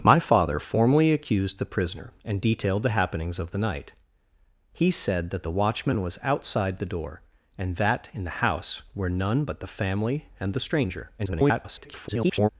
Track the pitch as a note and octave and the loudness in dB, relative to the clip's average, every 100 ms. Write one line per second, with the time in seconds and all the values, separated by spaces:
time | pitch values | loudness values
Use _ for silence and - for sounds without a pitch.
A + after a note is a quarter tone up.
0 | A2 D3+ - A2 E2+ D2 - A2 A#2 D3 | 8 6 6 4 4 0 -2 2 4 6
1 | D#3+ D3+ - G#2 F#2+ - G2+ - F2 - | 4 2 2 0 0 -4 -4 -2 -2 -4
2 | - - - G2 A2+ A2 G2+ G2 A#2 G#2+ | -14 -14 -6 0 0 0 0 0 0 0
3 | F#2 E2+ E2+ F2 E2+ G2 G#2+ D2 - _ | 0 -2 -4 -6 -6 -2 -2 -4 -10 _
4 | _ _ _ _ _ _ _ - F3 - | _ _ _ _ _ _ _ 0 0 2
5 | - F2+ E2+ - E2 F2+ G#2 A2 - A#2+ | 0 -2 -2 -6 -4 0 0 0 -2 -2
6 | F2+ - C3+ C#3+ - A2+ F#2+ F2+ F2+ F2 | -4 -4 -2 -2 -2 -2 -2 -4 -6 -6
7 | D2+ - _ _ _ - F#2 F2 G#2 B2+ | -8 -12 _ _ _ -6 -4 0 2 0
8 | - A2 F2 - A#2 D#2 - - - G2+ | -4 -8 -8 0 0 0 -4 -10 -12 -6
9 | F#2 F2+ G2 B2+ D3 - F#2+ - F#2+ G2 | -2 0 0 0 -2 -6 -10 -4 -2 0
10 | A2 D3 - - G2 G2 - D#3 G#2 F2+ | -2 -4 -8 -6 -4 -4 -2 0 0 -4
11 | - - G2 E2+ C#3+ A2+ - - - - | -12 -8 -4 2 2 2 -4 -14 -14 -16
12 | - A#2 F3 - G#2 | -6 -2 0 2 2